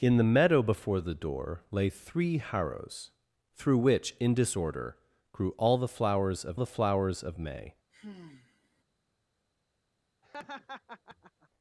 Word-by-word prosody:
In 125 -1 +6
the 115 - +6
meadow 135 +5 +6
before 105 -3 -1
the 85 -1 -5
door 85 +3 -7
lay 100 -1 0
three 165 - -2
harrows, - - -6 0.4
through 135 -3 +2
which, 130 +3 +3
in 120 0 +3
disorder, 100 -10 -2 0.3
grew 95 -1 -3
all 115 +3 +5
the 125 0 -2
flowers 100 -6 -1
of - - -9
the 125 0 -2
flowers 100 -6 0
of 90 -1 -10
May. 80 -3 -11
110 Hz, 115 wpm, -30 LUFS, 95-125 Hz, 0.4 s, In